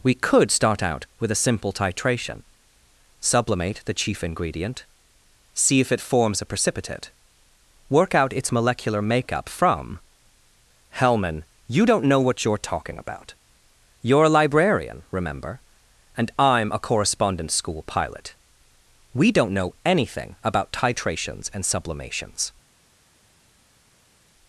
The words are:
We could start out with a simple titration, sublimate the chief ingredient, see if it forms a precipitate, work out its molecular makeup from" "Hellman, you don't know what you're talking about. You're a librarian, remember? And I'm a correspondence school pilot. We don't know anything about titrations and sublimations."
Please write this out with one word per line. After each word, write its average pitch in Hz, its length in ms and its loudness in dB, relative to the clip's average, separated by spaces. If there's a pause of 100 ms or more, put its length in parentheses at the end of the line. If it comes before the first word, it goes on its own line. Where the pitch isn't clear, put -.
We 127 120 4
could - 340 4
start 107 320 2
out 80 240 -4 (140)
with 113 100 -2
a 104 120 -2
simple 107 300 0
titration, 104 720 -4 (760)
sublimate 107 680 0
the 110 80 -4
chief - 300 -4
ingredient, 85 600 -6 (680)
see - 260 4
if 127 120 2
it 120 100 0
forms 113 400 0
a - 40 -8
precipitate, - 680 -6 (760)
work 165 280 2
out 135 180 4
its - 180 -4
molecular 117 520 0
makeup 117 440 -2
from" 87 520 0 (1000)
"Hellman, 98 440 0 (240)
you 143 160 2
don't 190 220 4
know 135 160 4
what 127 240 0
you're 104 260 0
talking - 260 -6
about. - 360 -14 (680)
You're 143 280 6
a 156 80 6
librarian, 147 760 2
remember? 82 480 -6 (560)
And 117 220 -2
I'm 120 340 4
a 107 80 -4
correspondence 98 720 0
school 78 280 -6
pilot. - 540 -6 (800)
We 175 180 4
don't 110 260 2
know 92 160 -2 (100)
anything 127 580 0
about 104 300 -2
titrations - 800 -4
and 98 140 -6
sublimations." 71 840 -6 (2000)